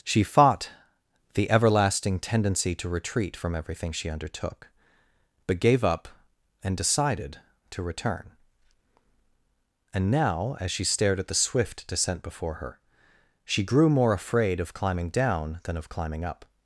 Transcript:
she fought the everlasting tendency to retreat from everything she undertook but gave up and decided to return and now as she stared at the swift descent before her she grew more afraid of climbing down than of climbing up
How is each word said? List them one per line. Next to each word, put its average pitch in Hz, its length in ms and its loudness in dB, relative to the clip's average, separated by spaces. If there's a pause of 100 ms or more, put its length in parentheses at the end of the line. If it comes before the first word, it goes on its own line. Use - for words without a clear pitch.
she - 200 2
fought - 460 4 (680)
the 101 140 2
everlasting 107 680 4
tendency 98 560 0
to - 140 -8
retreat 87 480 -4
from 85 180 -4
everything 80 360 -6
she - 180 -6
undertook 78 600 -8 (760)
but 92 120 0
gave 120 240 4
up 85 240 0 (560)
and 95 120 0
decided 90 640 0 (340)
to - 120 -8
return 87 480 -4 (1600)
and 95 180 0
now 120 480 0
as 92 120 -4
she - 120 -6
stared 95 360 2
at 92 80 -6
the - 60 -6
swift - 540 -2
descent 90 360 -2
before 80 320 -8
her - 240 -12 (680)
she - 180 -2
grew 139 260 4
more 127 240 4
afraid 98 460 0
of 87 140 -4
climbing 90 360 -2
down 85 540 -2
than 85 140 -4
of 78 120 -10
climbing 80 340 -6
up 85 220 -8 (200)